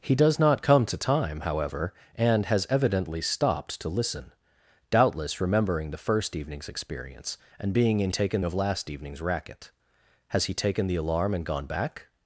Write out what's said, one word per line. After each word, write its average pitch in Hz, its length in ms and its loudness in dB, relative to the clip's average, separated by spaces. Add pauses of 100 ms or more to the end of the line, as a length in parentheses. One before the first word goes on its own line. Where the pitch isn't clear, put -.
He - 140 2
does 151 240 4
not 151 240 4
come 143 240 6
to - 100 -4
time, 82 440 0
however, 78 520 -2 (220)
and 113 320 4
has 101 220 2
evidently 95 520 0
stopped - 600 -2
to - 80 -4
listen; 82 420 -4 (580)
doubtless 110 500 2
remembering 90 520 0
the 73 60 -8
first 110 380 -2
evening's 73 320 -8
experience, 65 720 -10 (220)
and 98 140 -2
being 113 260 4
in 95 100 2
taken 98 340 0
of 85 80 -2
last 98 380 -2
evening's 71 320 -10
racket. - 480 -6 (600)
Has - 160 0
he 95 80 -4
taken 101 340 0
the 90 80 0
alarm 82 380 0
and 92 120 -4
gone 71 200 -4
back? 87 420 -6 (180)